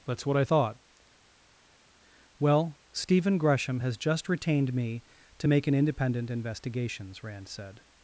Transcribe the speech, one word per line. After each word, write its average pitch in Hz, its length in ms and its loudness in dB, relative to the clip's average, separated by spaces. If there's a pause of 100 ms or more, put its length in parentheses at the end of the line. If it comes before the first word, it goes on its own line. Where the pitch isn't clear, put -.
"That's 123 200 -6
what 139 120 2
I 139 60 4
thought. 127 360 2 (1600)
Well, 147 380 2 (140)
Stephen 185 460 2
Gresham 135 420 2
has 123 180 -2
just 156 320 -2
retained 147 460 0
me 120 280 -4 (360)
to 143 100 0
make 143 200 4
an 139 80 2
independent 131 560 0
investigations," 117 920 -6
Rand 101 260 -12
said. 101 320 -14 (220)